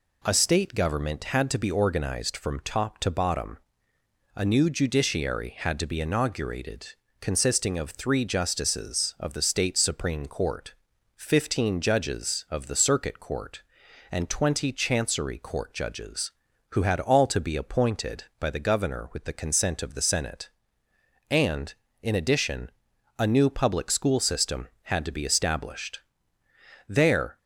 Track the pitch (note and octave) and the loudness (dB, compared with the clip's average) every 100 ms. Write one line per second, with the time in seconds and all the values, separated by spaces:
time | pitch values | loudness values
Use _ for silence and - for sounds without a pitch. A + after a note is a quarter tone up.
0 | _ _ - G2+ - F3 G3 - E2+ D2+ | _ _ 0 2 4 4 2 0 0 0
1 | D2 D2+ - C3 C3+ A2+ G2+ E2+ G2+ E2+ | -2 -4 -2 0 2 0 0 2 2 2
2 | C#2 B1+ A#1 - - C#2 - A2 G#2+ - | -2 -4 -6 -6 -4 -4 -2 -2 -2 -2
3 | G2 E2+ F2+ D2+ G#1+ A1 _ _ _ _ | -2 2 2 0 -4 -12 _ _ _ _
4 | _ _ _ - G2+ A#2 E3 D3 C3+ C3+ | _ _ _ -2 4 6 4 4 2 2
5 | - E2+ C2+ A#1 B1 - F2 D2 D2+ D#2+ | 2 0 -2 -4 -6 -4 -4 -2 -2 -2
6 | D#2 G#2 B2+ F#2 C2 B1 - A1+ - - | 0 0 -2 -2 -6 -6 -10 -12 -16 -20
7 | _ _ - F#2 B2+ - G#2 F2 D2 - | _ _ -2 2 2 2 0 -2 -4 -4
8 | B2+ C3+ A2+ F#2 F2 - D2 - G#1+ - | 0 2 2 0 0 0 -2 -2 -4 -4
9 | - - D#2 D2 - - F#2 - - D#2+ | -4 -4 -8 -2 0 2 2 2 0 0
10 | F2+ D#2 C#2+ - F2 A#1 - - _ _ | -2 -2 -6 -2 -2 -2 -12 -20 _ _
11 | _ _ - D#3 - - A2+ F2+ F#2 A2 | _ _ 2 2 2 0 0 0 2 0
12 | D#2 A#1+ A1+ - - D#2 - - - C#3 | 0 -4 -4 -6 -4 -8 -4 2 4 4
13 | - - - B1 - - _ _ - - | 0 -8 -8 -8 -8 -16 _ _ -20 -20
14 | - F2+ F2 - D3 D3 C#3 - - A#2+ | -6 -4 -2 2 2 2 -2 -2 0 0
15 | A2+ - C#2+ A#1 - - - - A#1+ A1+ | 0 -2 -4 -6 -6 -6 -4 -6 -6 -6
16 | G#1+ - - _ _ _ _ - F#2+ F2 | -10 -8 -8 _ _ _ _ 0 2 0
17 | A2 C3+ C3+ - D#2+ D2+ - - A#2+ G#2+ | 4 4 4 0 -2 -4 -2 0 0 0
18 | B1 - - _ D#2 D#2 D2+ G#2+ F#2 B1 | -6 -10 -16 _ -4 -2 0 2 0 -4
19 | A1 - - - D#2+ - F#2+ D#2+ C2+ C#2+ | -8 -8 -8 -8 -2 0 0 -2 -6 -2
20 | - F2 B1+ - - _ _ _ _ _ | 0 0 -2 -10 -16 _ _ _ _ _
21 | _ _ _ D3+ B2 D2 C#2 - _ _ | _ _ _ 2 2 0 -6 -12 _ _
22 | A2+ G2+ E2 C#3+ - B1+ B1 _ _ _ | -2 0 2 0 0 -6 -10 _ _ _
23 | _ - A2 B2 C#3 - A#2+ F2 - - | _ -2 4 6 4 2 0 0 -2 0
24 | C#3+ C3 - - - C2 - _ - F2+ | 2 2 0 0 -2 -2 -8 _ -4 -2
25 | D#2 D2 C#2 - F2+ D2+ - - - - | -2 -4 0 2 2 0 -4 -10 -12 -12
26 | _ _ _ _ _ _ - - - G#2 | _ _ _ _ _ _ -20 -20 -2 4
27 | D#3+ F#2+ B1 - | 6 4 0 -8